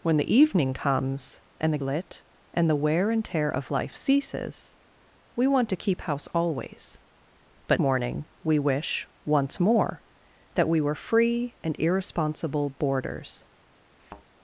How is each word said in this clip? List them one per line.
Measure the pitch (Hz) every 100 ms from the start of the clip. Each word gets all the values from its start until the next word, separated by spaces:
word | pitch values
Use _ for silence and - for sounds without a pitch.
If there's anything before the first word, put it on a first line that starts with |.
When | 165 156
the | -
evening | 233 302 185 135
comes | 131 143 131 131 135 - - _ _
and | 160
the | 151
lit | 135 143 - - _ _ _
and | 170 165
the |
wear | 147 151 160 208
and | 226
tear | - 160 151
of | - 135
life | 139 131
ceases, | - - 277 - - - - - _ _ _ _ _ _
we | - 262
want | 269 233
to | 180
keep | - 180
house | - 143 -
always; | 170 170 135 - - - - _ _ _ _ _ _ -
but | -
morning | 139 131 123 131 147 _
we | 160 151
wish, | 143 135 - - - _
once | - 151 135 -
more, | 180 233 - - _ _ _ _ _
that | - 160
we | 165
were | 147
free | 151 - 226 233 233 240 _
and | 160 -
irresponsible | 165 190 - - 156 151 156 147 143
boarders. | - 139 135 123 - 139 - - _ _ _ _ _ - - _ _